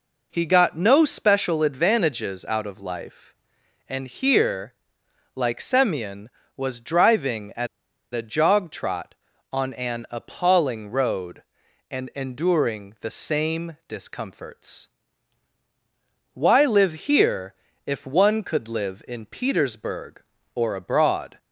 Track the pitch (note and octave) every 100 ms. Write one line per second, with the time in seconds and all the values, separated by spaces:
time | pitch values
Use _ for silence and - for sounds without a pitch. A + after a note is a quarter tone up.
0 | _ _ _ E3+ D#3+ F3+ F3 - G3 D4
1 | D#4+ - G#3+ G3+ - D#3 D#3 C3 F3 A3+
2 | E3 A#2 G#2 F#2+ F2+ A2 G#2 G2 F#2+ F2
3 | - - - _ _ _ _ _ _ C3+
4 | C3 - C4+ B3 A#2+ F#2+ G#2+ _ _ _
5 | _ _ _ - B2 A#2+ - B3+ B3 D3
6 | G#2 G2+ G#2+ _ _ - C3+ A#2+ A#2 E3
7 | G3+ G#3+ C3+ A2+ G#2 - A#2+ _ _ _
8 | _ A#2+ A2 D3+ D#3+ G#3 F3 - G#2 F2+
9 | - _ _ _ _ C3+ C3+ A#2+ B2 A#2+
10 | A#2 A#2+ - - F3+ F#3 C#3+ A2+ G#2 B2+
11 | B2 G2+ F2 E2+ _ _ _ _ _ C3
12 | C3 C#3 C3+ B2+ F3 E3+ B2+ G#2+ G2+ G#2+
13 | A2 - - D3+ D#3 E3 E3+ D3+ _ G#2
14 | - - G#2 - D#2+ - - - - _
15 | _ _ _ _ _ _ _ _ _ _
16 | _ _ _ - D#3+ B3 D4 G#3 F#3+ D#3
17 | - C#4+ C#3+ G2+ F#2+ _ _ _ - C#3+
18 | C3+ C#3+ G3+ A3 G3+ D#3 A2 A2+ G2 F#2+
19 | - A#2+ G#2+ - B3+ G3 C3+ A2 A2 F2+
20 | D2 - _ _ _ - A2+ F#2+ F2 C3+
21 | D3+ F2+ C#2 - _